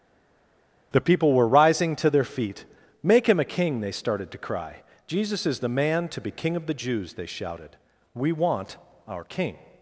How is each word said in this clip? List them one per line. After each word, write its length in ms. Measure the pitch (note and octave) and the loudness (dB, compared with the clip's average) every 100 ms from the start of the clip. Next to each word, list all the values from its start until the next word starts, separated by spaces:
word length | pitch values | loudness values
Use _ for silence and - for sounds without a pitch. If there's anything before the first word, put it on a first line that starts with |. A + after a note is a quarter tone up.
| _ _ _ _ _ _ _ _ _ | _ _ _ _ _ _ _ _ _
The 80 | C#3 | 0
people 320 | - F3+ D#3 | 4 4 4
were 160 | C3 A#2 | 4 6
rising 480 | C3+ D#3+ D#3+ E3+ D3+ | 6 6 4 -2 2
to 140 | D#3+ | 2
their 140 | C#3+ | 2
feet. 420 | B2 - G#2+ - - - _ _ | 0 -4 -6 -6 -18 -20 _ _
"Make 240 | E3 A#3 A#3 | 4 4 4
him 140 | F#3 | 2
a 60 | C#3+ | 0
king!" 340 | - F3 B2 | 0 -2 0
they 120 | G2+ | -4
started 380 | - - G2+ F2+ | -4 -2 -2 -4
to 80 | - | -12
cry. 440 | - G2 D#2 - _ _ - | -6 -6 -6 -14 _ _ -6
"Jesus 400 | F3 G#3 G3+ E3+ | -4 -2 -2 -2
is 140 | C3 | -2
the 80 | A#2+ | -2
man 380 | B2 D3+ E3 F3 | 0 0 0 -4
to 120 | - | -8
be 100 | G#2+ | -8
king 240 | - D#3+ | -4 -4
of 120 | E3+ D#3 | -2 -4
the 80 | |
Jews!" 400 | D3 B2 A2+ F2 | -6 -2 -4 -4
they 120 | - E2+ | -10 -10
shouted. 500 | - F2+ E2+ D2+ - _ _ _ | -8 -8 -8 -14 -20 _ _ _
"We 160 | A#2+ D3 | -4 -2
want 460 | D#3 E3+ A2+ G2 - - _ - | 0 -2 -2 -6 -14 -20 _ -12
our 160 | F2+ | -12
king!" 320 | E2 - D#3+ - - _ | -8 -6 -6 -6 -20 _